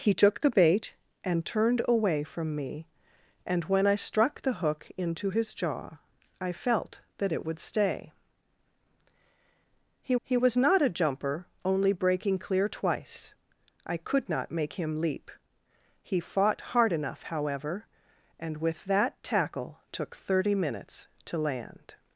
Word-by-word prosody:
He 205 Hz, -2 st, +4 dB
took 205 Hz, 0 st, +6 dB
the 290 Hz, -, +5 dB
bait 190 Hz, -2 st, +4 dB, 0.3 s
and 170 Hz, -3 st, 0 dB
turned 235 Hz, +2 st, +2 dB
away 205 Hz, -11 st, +3 dB
from 155 Hz, 0 st, -4 dB
me, 150 Hz, +3 st, -6 dB, 0.6 s
and 175 Hz, -2 st, 0 dB
when 195 Hz, +3 st, +3 dB
I 200 Hz, -, +6 dB
struck 220 Hz, +5 st, +2 dB
the 260 Hz, -3 st, 0 dB
hook 155 Hz, -3 st, -2 dB
into 180 Hz, +2 st, -2 dB
his 220 Hz, +2 st, -1 dB
jaw -, -, -4 dB, 0.4 s
I 180 Hz, -1 st, -2 dB
felt 235 Hz, +5 st, -1 dB, 0.2 s
that 195 Hz, -2 st, 0 dB
it 160 Hz, -, -2 dB
would 160 Hz, 0 st, -4 dB
stay. 205 Hz, +2 st, -1 dB, 1.9 s
He 255 Hz, -, +1 dB
he 255 Hz, -, +1 dB
was 250 Hz, -1 st, +4 dB
not 290 Hz, +10 st, +6 dB
a 275 Hz, -, +3 dB
jumper, 150 Hz, 0 st, -1 dB, 0.2 s
only 195 Hz, +1 st, +4 dB
breaking 185 Hz, +1 st, +1 dB
clear 190 Hz, +2 st, 0 dB
twice. -, -, -1 dB, 0.5 s
I 170 Hz, -, -3 dB
could 265 Hz, +6 st, -1 dB
not 155 Hz, -, -2 dB
make 155 Hz, -3 st, -2 dB
him 155 Hz, -3 st, -3 dB
leap. 160 Hz, -4 st, -3 dB, 0.7 s
He 185 Hz, -, 0 dB
fought 200 Hz, +4 st, 0 dB
hard 235 Hz, -4 st, +5 dB
enough, 150 Hz, -4 st, -3 dB
however, 150 Hz, +5 st, -4 dB, 0.5 s
and 160 Hz, -2 st, -6 dB
with 165 Hz, +2 st, -2 dB
that 195 Hz, +1 st, +1 dB
tackle -, -, -1 dB
took -, -, -5 dB
thirty 190 Hz, +2 st, +1 dB
minutes 180 Hz, -7 st, -3 dB, 0.2 s
to 165 Hz, -, -3 dB
land. 135 Hz, -6 st, -5 dB
185 Hz, 145 wpm, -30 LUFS, 160-210 Hz, 1.9 s, took